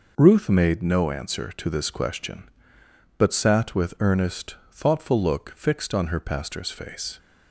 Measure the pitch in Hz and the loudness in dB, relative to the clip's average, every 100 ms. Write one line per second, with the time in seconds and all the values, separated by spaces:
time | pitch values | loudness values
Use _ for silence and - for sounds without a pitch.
0 | _ - 156 214 - 92 85 82 85 90 | _ 6 8 8 4 4 4 2 0 0
1 | 80 69 62 - 57 - - 78 71 - | 0 -4 -8 -10 -10 -8 -6 -4 -6 -6
2 | 60 - - - - _ _ _ _ _ | -6 -6 -12 -14 -20 _ _ _ _ _
3 | _ _ 104 - 110 107 107 98 85 - | _ _ 0 2 2 2 0 -2 -4 0
4 | 104 92 90 - - - _ - 143 156 | 2 2 0 -6 -16 -20 _ -4 -2 -2
5 | - 117 87 71 - - - 151 - 104 | 0 0 2 -2 -6 -6 -4 -4 -4 -4
6 | 80 82 - 71 71 - - - - - | -2 -4 -4 -8 -8 -12 -12 -14 -16 -12
7 | - - _ _ _ | -14 -14 _ _ _